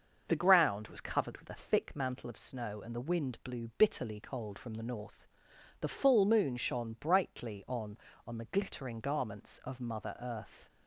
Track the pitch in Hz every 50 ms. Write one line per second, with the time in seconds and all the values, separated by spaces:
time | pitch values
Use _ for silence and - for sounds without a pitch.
0 | _ _ _ _ _ - 170 151 - 185 190 175 160 123 101 104 107 - - -
1 | - - - 143 - 123 - - - - - - - - - - - - - 147
2 | 135 131 127 - - 123 113 - - - - 127 120 107 104 107 - 113 113 123
3 | 135 147 180 175 147 131 123 - _ 131 123 120 117 117 _ _ 214 208 - -
4 | 127 110 107 107 - - - 123 110 107 98 - - 117 110 110 113 120 123 107
5 | 104 - - - - _ _ _ _ _ - - - - _ _ - 147 - -
6 | - 277 254 220 196 202 226 220 180 135 123 123 - - 143 123 117 113 113 _
7 | - 156 180 196 175 - _ - - 117 104 98 - - 131 117 110 104 104 -
8 | - - - - _ - 120 113 113 - - 196 196 - - - 139 127 113 113
9 | - 135 147 151 127 107 104 104 - - - - - 131 127 120 123 117 113 107
10 | - 113 117 - 120 123 117 110 98 - - - - _ _ _ _